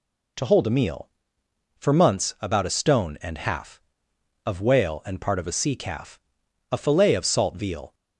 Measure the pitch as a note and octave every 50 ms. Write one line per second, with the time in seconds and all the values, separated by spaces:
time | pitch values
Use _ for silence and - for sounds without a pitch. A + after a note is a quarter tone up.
0 | _ _ _ _ _ _ _ - C3 A2+ G#3 F#3+ G2+ A2 A2+ C#3 B2 F2 D2 -
1 | - _ _ _ _ _ _ _ _ _ _ _ _ _ _ _ - C#3+ C#3+ E3
2 | F3+ C3 G2 F#2+ - - - _ - G2 A2 G#2 F#2 F2 - - - D#3 C#3+ A#2+
3 | F#2 D#2+ D2 - - F2 D#2+ D#2+ - A#2 F2 C#2 - - - _ _ _ _ _
4 | _ _ _ _ _ _ _ _ _ A2+ G2 F2 G2+ A#2 C3+ C3 G2+ E2 D2+ D#2
5 | _ G#2 F#2+ F#2 - - G2+ F2+ E2 F2 E2+ - - D3+ C3 - - - D#2+ C#2+
6 | - - - _ _ _ _ _ _ _ _ _ _ _ B2+ - - D3 C#3+ E3+
7 | G3+ F#3+ D3 F2+ - - - B2 G#2 F2+ - F2+ G#2 G2 E2+ D2 C2+ - _ _
8 | _ _ _